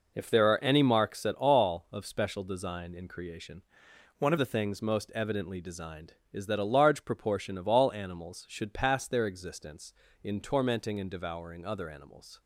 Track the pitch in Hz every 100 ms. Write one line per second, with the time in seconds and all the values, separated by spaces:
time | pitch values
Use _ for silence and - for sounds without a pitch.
0 | _ - - 117 107 113 135 143 139 113
1 | 104 - 107 - 131 139 98 85 _ 107
2 | - - 104 - 95 92 92 87 87 87
3 | 90 - 87 82 - 85 _ _ - -
4 | _ _ 143 160 127 113 104 98 110 107
5 | - 113 110 104 87 95 87 85 80 78
6 | 82 _ _ - 98 104 101 131 151 143
7 | - 113 110 98 - 95 90 120 135 104
8 | 95 87 82 92 - - 110 - 135 135
9 | - 123 110 92 90 - 80 73 - _
10 | _ _ 101 101 - 139 127 117 - 104
11 | 95 90 87 85 85 85 87 101 82 73
12 | 73 - - -